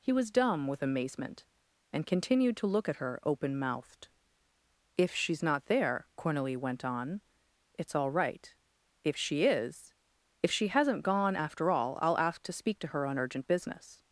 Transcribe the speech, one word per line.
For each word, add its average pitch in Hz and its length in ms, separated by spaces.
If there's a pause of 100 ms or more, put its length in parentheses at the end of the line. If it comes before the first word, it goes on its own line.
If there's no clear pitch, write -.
He - 100
was 254 200
dumb 214 360
with 139 160
amazement 135 640 (460)
and 156 140
continued 247 520
to - 80
look 202 220
at 147 80
her 127 260
open 139 380
mouthed. 127 480 (880)
"If 180 180
she's - 280
not 147 240
there," 190 420 (100)
Cornélie 139 380
went 127 300
on, 127 340 (540)
"it's - 200
all 139 160
right. 151 460 (480)
If 147 140
she 151 260
is, 147 500 (480)
if 180 80
she - 180
hasn't 262 360
gone 196 320
after 160 380
all, 131 280
I'll 165 160
ask 165 280
to - 80
speak - 280
to 160 80
her 143 180
on 139 120
urgent 127 300
business." - 640